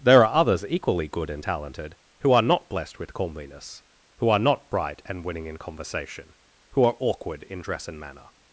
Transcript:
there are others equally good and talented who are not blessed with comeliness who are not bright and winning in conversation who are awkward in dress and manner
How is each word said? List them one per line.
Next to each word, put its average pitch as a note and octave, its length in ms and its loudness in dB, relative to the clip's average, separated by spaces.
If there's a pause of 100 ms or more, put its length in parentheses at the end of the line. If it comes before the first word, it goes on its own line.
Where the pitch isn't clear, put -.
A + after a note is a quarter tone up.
there B2 220 10
are A2 80 -2
others A2+ 340 2
equally F2+ 400 0
good D#2 220 -4
and D2+ 140 -8
talented D#2 560 -8 (240)
who C#3 100 4
are A#2+ 100 8
not C#3 280 0
blessed E2+ 300 -8
with - 140 -12
comeliness D2+ 720 -10 (340)
who A#2 120 2
are G#2 100 4
not B2+ 320 0
bright D#2 340 -4
and F2+ 200 -10
winning E2+ 200 -6
in D#2+ 120 -10
conversation - 800 -12 (360)
who B2+ 140 4
are A#2+ 160 2
awkward G#2 420 -4
in F#2 180 -12
dress E2+ 280 -8
and D#2 100 -12
manner C#2+ 280 -16 (260)